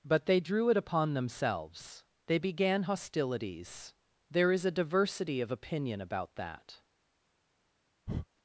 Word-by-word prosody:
"But 155 +1 +3
they 185 -1 +6
drew 210 +7 +1
it 230 - +6
upon 160 -5 +1
themselves. 115 - -4 0.2
They 165 0 +3
began 190 +2 +2
hostilities." 125 - -4 0.4
"There 175 +2 +5
is 185 0 0
a 190 - +3
diversity 180 -4 +1
of 120 0 -4
opinion 130 - -4
about 95 -3 -6
that." - - -11
165 Hz, 120 wpm, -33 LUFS, 125-190 Hz, 0.4 s, they